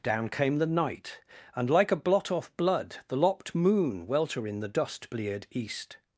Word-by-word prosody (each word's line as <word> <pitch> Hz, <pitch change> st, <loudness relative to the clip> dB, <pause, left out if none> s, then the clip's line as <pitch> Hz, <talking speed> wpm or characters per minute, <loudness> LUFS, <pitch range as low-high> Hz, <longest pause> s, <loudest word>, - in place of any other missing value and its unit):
Down 110 Hz, +1 st, 0 dB
came 140 Hz, +3 st, +1 dB
the 160 Hz, -, +3 dB
night, 165 Hz, -4 st, -2 dB, 0.3 s
and 125 Hz, 0 st, -1 dB
like 185 Hz, +7 st, +6 dB
a -, -, +6 dB
blot 190 Hz, +1 st, +2 dB
off 170 Hz, -3 st, -3 dB
blood 185 Hz, +1 st, 0 dB
The 130 Hz, -, -3 dB
lopped 185 Hz, +5 st, +1 dB
moon 170 Hz, -, +2 dB
welter 145 Hz, -2 st, 0 dB
in 105 Hz, -1 st, -5 dB
the 105 Hz, -, -5 dB
dust 100 Hz, -, -3 dB
bleared 105 Hz, -4 st, -5 dB
East. 120 Hz, -4 st, -7 dB
145 Hz, 185 wpm, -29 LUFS, 110-175 Hz, 0.3 s, like